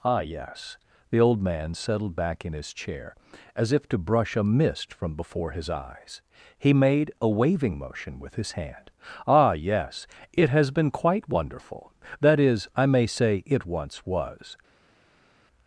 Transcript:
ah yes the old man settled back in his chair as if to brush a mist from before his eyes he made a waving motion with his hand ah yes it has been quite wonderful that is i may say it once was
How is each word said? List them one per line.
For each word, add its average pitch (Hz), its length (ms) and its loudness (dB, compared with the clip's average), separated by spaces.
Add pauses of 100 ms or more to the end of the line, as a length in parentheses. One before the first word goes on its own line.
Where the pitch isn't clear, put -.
ah 123 180 0
yes 76 560 -12 (340)
the 117 80 2
old 117 240 4
man 82 320 -4
settled 104 400 -4
back 85 280 -4
in 85 100 -6
his 76 200 -10
chair 78 420 -12 (400)
as 113 160 0
if 143 180 0
to 113 100 0
brush 104 360 0
a 110 80 0
mist 113 480 0
from 85 220 -8
before 82 380 -8
his 82 180 -8
eyes - 540 -12 (340)
he 139 160 2
made 139 380 2 (100)
a 117 80 0
waving 120 480 0
motion 67 420 -12
with - 140 -16
his - 200 -8
hand - 400 -12 (360)
ah 135 240 6
yes 87 560 -4 (240)
it 160 200 4
has 143 200 4
been 151 200 0
quite 180 380 -2
wonderful - 640 -6 (280)
that 147 180 8
is 123 380 4
i 135 100 4
may 127 200 4
say 104 380 0
it 135 200 0
once 82 420 -8
was - 500 -6 (1120)